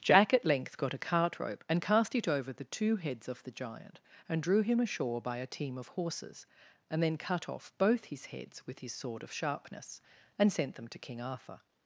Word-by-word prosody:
Jack 200 +6 +9
at 255 - +7
length 145 -6 +1
got 135 -2 -1
a - - -6
cart 170 +3 +2
rope - - -5
and 165 +2 +3
cast 215 +5 +4
it 235 - +1
over 140 -4 +1
the 130 +2 -9
two 220 - +1
heads 145 - -5
of 125 -1 -7
the 130 - -10
giant, 130 - -10 0.3
and 160 0 0
drew 190 +7 +5
him 235 +2 +3
ashore 120 - 0
by 120 0 -3
a 125 - -4
team 130 -1 -6
of 125 - -10
horses, 170 -3 -5 0.4
and 160 +1 +1
then 160 -1 +2
cut 180 +2 -2
off - - -9
both 220 +4 +4
his 145 -3 -10
heads - - -11
with 125 - -10
his 125 -2 -7
sword 115 -4 -6
of - - -12
sharpness, - - -5 0.4
and 205 0 +7
sent 155 -7 -2
them 115 - -11
to - - -12
King 120 -2 -10
Arthur. 130 -1 -8
155 Hz, 225 wpm, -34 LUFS, 130-195 Hz, 0.4 s, Jack